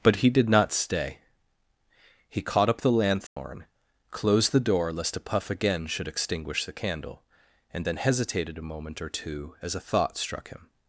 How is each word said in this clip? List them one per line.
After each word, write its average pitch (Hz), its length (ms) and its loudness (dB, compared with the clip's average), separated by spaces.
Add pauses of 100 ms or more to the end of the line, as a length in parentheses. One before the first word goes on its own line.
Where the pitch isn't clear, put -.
But 107 140 6
he 127 120 6
did 120 200 4
not 107 240 6
stay. 71 460 -4 (1080)
He - 140 -4
caught 104 280 2
up 113 120 -2
the 131 100 4
lanthorn, 95 720 0 (440)
closed 107 420 2
the 139 80 6
door 92 320 2
lest 82 260 -4
a 92 40 -6
puff - 280 -2
again 95 360 0
should 78 220 -6
extinguish 78 580 -4
the - 80 -12
candle, 80 480 -6 (520)
and 87 120 -4
then 85 140 0
hesitated 98 600 -2
a 82 120 -8
moment 78 320 -8
or 80 80 -6
two 73 520 -8
as 87 140 -6
a - 100 -8
thought 92 300 0
struck - 340 -8
him. - 200 -16 (180)